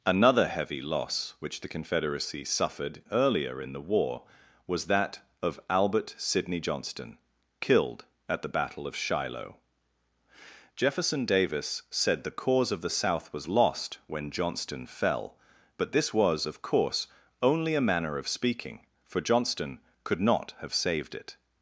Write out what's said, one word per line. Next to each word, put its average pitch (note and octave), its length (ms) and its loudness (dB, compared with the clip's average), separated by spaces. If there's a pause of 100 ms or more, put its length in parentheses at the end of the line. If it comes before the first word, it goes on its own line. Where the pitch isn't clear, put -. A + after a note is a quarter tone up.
Another G#2+ 420 6
heavy D2+ 340 -4
loss C#2+ 580 -4
which - 220 -8
the F2+ 60 -10
Confederacy D2+ 760 -4
suffered D2 680 -4
earlier F#2 480 0
in C2+ 140 -8
the C#2 80 -8
war D2 420 0 (440)
was F2 180 -2
that G2 340 0 (220)
of E2+ 180 0 (100)
Albert G2 480 2
Sidney F2 420 0
Johnston, C#2 580 -6 (440)
killed D2 440 2 (240)
at E2+ 140 -2
the D2 60 -6
battle D2 360 -2
of C#2 100 -6
Shiloh. B1 600 -4 (1200)
Jefferson C#3+ 500 0
Davis F#2 640 2
said - 340 0
the D#2 80 -4
cause C3 400 2
of F2+ 100 -2
the F2 100 -2
South - 420 -2
was D2 140 -6
lost F#2+ 580 2
when D2+ 240 -6
Johnston D2 560 -4
fell, B1+ 500 -2 (420)
but - 160 0
this D3+ 200 2
was, F2 320 4
of - 180 -8
course, - 440 2 (340)
only D#3 360 2
a C#3+ 40 2
manner E2+ 380 2
of C2+ 80 -6
speaking, A#2+ 540 -4 (260)
for F2+ 140 -2
Johnston F2 580 0 (240)
could F2 180 -2
not G#2+ 380 2
have - 160 -8
saved D#2 400 -2
it. - 220 -12 (240)